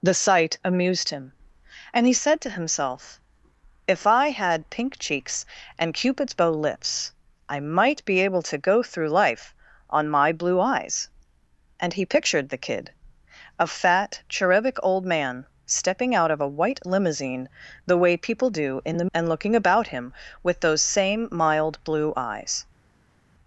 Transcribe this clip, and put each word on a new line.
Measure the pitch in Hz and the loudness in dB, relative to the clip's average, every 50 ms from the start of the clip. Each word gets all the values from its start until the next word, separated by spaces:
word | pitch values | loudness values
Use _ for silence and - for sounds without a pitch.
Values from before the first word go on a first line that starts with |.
| - | 4
The | 180 180 | 2 2
sight | - - 208 190 175 165 160 - - - | 2 4 4 4 4 4 2 -2 -6 -2
amused | 185 180 180 180 180 185 175 - - | 0 0 2 2 0 0 -2 -4 -6
him, | 156 139 135 131 _ _ - - _ _ _ - - - - - - | -6 -8 -12 -16 _ _ -20 -20 _ _ _ -20 -20 -20 -20 -4 0
and | 240 233 | 2 4
he | 254 247 | 4 2
said | - - 294 311 311 | 2 2 2 0 0
to | - 262 190 | -2 -10 -8
himself: | 185 165 160 - - 143 131 127 - - - - _ _ _ _ _ _ _ _ _ _ - _ _ _ | -8 -6 -4 -4 -2 -2 -4 -4 -8 -14 -20 -20 _ _ _ _ _ _ _ _ _ _ -20 _ _ _
"If | - 185 - - | -2 -2 2 4
I | 208 226 247 285 302 | 4 4 4 4 0
had | 262 - 202 180 165 160 160 _ | 0 -2 0 0 0 -2 -4 _
pink | - - 240 269 - | -8 -6 -6 -6 -6
cheeks | - - - 151 135 - - - - - - - - - - - | -8 -6 -6 -6 -6 -6 -8 -8 -8 -8 -12 -20 -20 -20 -20 -4
and | - 165 165 151 | -4 -4 -2 -2
cupid's | - - 254 269 - 285 247 - | 0 0 0 0 0 -4 -4 0
bow | - 175 170 | 2 2 2
lips, | 160 151 151 147 - - - - - - - - _ _ _ _ _ _ _ | 2 0 -2 -4 -4 -4 -6 -6 -6 -6 -8 -10 _ _ _ _ _ _ _
I | - 143 143 | -10 -8 -8
might | 143 147 160 180 214 269 302 - _ | -6 -2 2 2 4 4 2 0 _
be | - 190 185 | 0 2 2
able | 190 196 185 180 160 - | 2 2 0 -2 -2 -2
to | 151 | -8
go | 143 - 185 202 233 | -2 2 2 2 2
through | 233 - - 175 160 151 | 2 -2 -6 -4 -4 0
life | 156 185 208 143 113 - - - _ _ - - - _ _ _ | 2 4 2 2 0 -2 -10 -20 _ _ -20 -20 -20 _ _ _
on | - 151 151 151 | 0 0 0 2
my | 151 143 143 156 170 | 2 4 4 4 2
blue | 160 175 175 180 180 | 0 -2 0 2 2
eyes"; | 196 254 262 127 - - - - - _ _ - _ _ _ _ _ _ _ _ _ _ _ _ | 2 0 0 -2 -4 -6 -8 -8 -8 _ _ -20 _ _ _ _ _ _ _ _ _ _ _ _
and | 175 175 170 | -6 -4 -4
he | 196 185 | -4 -4
pictured | _ - 302 - - - 151 135 131 | _ 0 0 0 2 -2 -2 -2 -4
the | 139 | -10
Kid, | 131 - - 123 98 - - _ _ - - - _ _ _ - - - - _ - | -10 -6 -6 -6 -6 -8 -12 _ _ -20 -20 -20 _ _ _ -20 -20 -20 -20 _ -4
a | 170 | -4
fat, | 165 - - - 180 175 190 208 - - - _ | -2 -2 0 2 4 4 4 2 -2 -10 -16 _
cherubic | _ - - 196 180 185 208 226 262 254 - | _ -4 -2 2 4 4 4 2 0 -4 -2
old | - 190 185 190 185 | -2 0 0 0 0
man, | 185 170 156 143 127 123 127 135 _ _ _ _ | -2 -2 -2 -2 -4 -6 -10 -14 _ _ _ _
stepping | - - - - 185 190 - 247 254 240 | -6 -6 -2 0 -2 -2 0 -2 0 2
out | 185 170 160 | 2 4 2
of | 156 147 | 2 0
a | 147 143 143 | -2 -4 -2
white | 147 175 226 269 - - | -2 -2 -2 -2 -6 -4
limousine, | 180 185 196 196 165 147 143 139 131 127 127 127 - _ - - - - - _ | -2 0 2 2 0 -2 -4 -6 -6 -6 -8 -10 -12 _ -20 -20 -20 -20 -14 _
the | - 180 | 0 2
way | 175 180 175 175 | 4 4 4 2
people | 165 - - 226 - 254 254 | 0 -2 -6 -2 0 0 -2
do | 196 160 147 135 131 131 - | 0 -2 -4 -2 -4 -6 -6
in | 156 165 | -4 -2
the | 170 175 185 | -2 -2 0
and | - 170 170 165 | 0 -2 0 0
looking | 160 - - 202 226 | -2 -2 0 0 0
about | 233 196 180 185 226 214 - | 4 4 4 4 4 2 -2
him | 147 127 123 127 - - - - - - | -6 -10 -10 -10 -14 -18 -20 -20 -20 -4
with | - 175 175 - | -2 -2 0 2
those | - 165 156 156 | 2 2 2 2
same | - - - 208 190 190 208 220 233 - | 0 0 2 2 2 2 0 -2 -4 -4
mild | - 170 165 156 156 156 156 160 151 - _ | -2 2 2 4 4 2 0 0 -4 -6 _
blue | 160 156 151 151 151 - | -2 0 0 0 0 -2
eyes. | 127 127 117 104 104 - - - - - _ _ _ _ _ _ _ _ _ _ _ _ _ _ _ _ | -2 -4 -4 -6 -8 -8 -8 -8 -8 -8 _ _ _ _ _ _ _ _ _ _ _ _ _ _ _ _